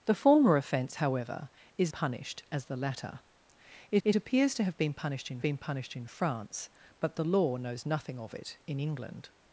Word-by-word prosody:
The 220 - +5
former 280 - +8
offence 135 -1 -1
however 130 -2 -2 0.3
is 180 -4 +2
punished 140 -4 -5
as 140 -3 -4
the 135 - -6
latter. 135 0 -5 0.7
It 205 -1 +4
it 210 0 +4
appears 265 +6 +3
to 230 - +1
have 185 -4 -2
been 155 -2 0
punished 140 -4 -5
in 125 -2 -9
been 145 -1 -1
punished 135 -4 -6
in 120 -2 -10
France 120 - -4 0.3
but 160 - -2
the 160 - -2
law 165 -7 +3
knows 120 +1 -7
nothing 150 -3 -3
of 110 -2 -11
it - - -10
in 145 -4 -4
England. 145 -3 -6
145 Hz, 190 wpm, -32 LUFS, 130-175 Hz, 0.7 s, former